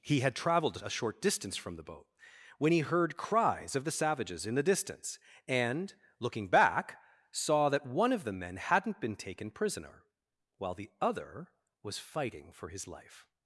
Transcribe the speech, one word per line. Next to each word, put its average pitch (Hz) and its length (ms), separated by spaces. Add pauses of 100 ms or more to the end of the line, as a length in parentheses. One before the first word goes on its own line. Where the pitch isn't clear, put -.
He 147 180
had 127 160
traveled 170 460
a 104 80
short - 320
distance 104 340
from 90 200
the 80 80
boat, 78 240 (500)
when 151 140
he 170 80
heard 160 380
cries 113 580
of 135 100
the 156 60
savages 104 540
in 110 100
the 139 80
distance, - 560 (280)
and, 131 460 (260)
looking 113 280
back, 160 520 (320)
saw 151 380
that 135 160
one 170 260
of 214 120
the 107 100
men 90 240
hadn't 190 420
been 107 160
taken 101 360
prisoner, 85 520 (540)
while 92 160
the 98 260
other 123 540 (280)
was 104 160
fighting 95 540
for - 180
his 95 180
life. - 400 (180)